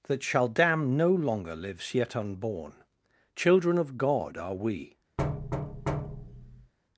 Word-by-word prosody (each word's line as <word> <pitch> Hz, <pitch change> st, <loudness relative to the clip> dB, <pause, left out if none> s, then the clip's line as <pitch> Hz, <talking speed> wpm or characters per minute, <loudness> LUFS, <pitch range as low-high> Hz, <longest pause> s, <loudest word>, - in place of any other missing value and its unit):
That 140 Hz, -1 st, -2 dB
shall 125 Hz, -, +3 dB
damn 155 Hz, 0 st, +4 dB
no 170 Hz, +3 st, +5 dB
longer 110 Hz, -, 0 dB
lives 95 Hz, +2 st, -9 dB
yet 125 Hz, -1 st, 0 dB
unborn. 105 Hz, -1 st, -6 dB, 0.6 s
Children 175 Hz, -1 st, +5 dB
of 140 Hz, -8 st, -2 dB
God 135 Hz, 0 st, 0 dB
are 90 Hz, +4 st, -6 dB
we! 105 Hz, 0 st, -5 dB
125 Hz, 110 wpm, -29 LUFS, 100-160 Hz, 0.6 s, no